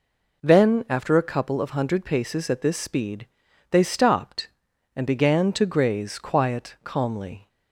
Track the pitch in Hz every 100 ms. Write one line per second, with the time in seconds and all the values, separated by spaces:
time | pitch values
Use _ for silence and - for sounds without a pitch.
0 | _ _ _ _ 147 175 214 226 - 131
1 | - 160 165 147 123 135 143 143 135 185
2 | - 139 120 160 165 127 147 170 - 139
3 | 107 104 - _ _ _ _ 180 180 -
4 | 247 117 - - - _ _ _ _ -
5 | 127 131 143 156 185 190 202 156 127 104
6 | 104 - - 156 127 120 - - - 151
7 | 120 107 98 98 _ _ _